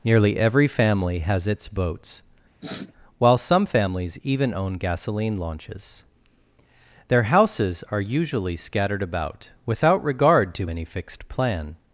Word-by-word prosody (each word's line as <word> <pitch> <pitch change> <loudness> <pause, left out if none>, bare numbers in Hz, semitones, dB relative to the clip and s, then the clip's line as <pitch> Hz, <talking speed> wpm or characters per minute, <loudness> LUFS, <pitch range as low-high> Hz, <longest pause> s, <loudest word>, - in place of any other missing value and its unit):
Nearly 110 -3 +4
every 135 +6 +4
family 100 -9 +1
has 95 +2 -2
its 105 -1 -3
boats, 95 -6 -7 1.0
while 120 +1 +7
some 180 +11 +3
families 90 - -1
even 135 -4 -1
own 95 0 -4
gasoline 105 +4 -3
launches. 80 -2 -10 1.0
Their 120 -2 +4
houses 110 - +3
are 105 -1 -1
usually 120 - -3
scattered 100 +3 -2
about, 90 - -7 0.2
without 155 - +3
regard 145 - +4
to 90 -3 -5
any 80 0 -7
fixed 80 - -10
plan. 85 -12 -3
105 Hz, 125 wpm, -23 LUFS, 90-125 Hz, 1.0 s, while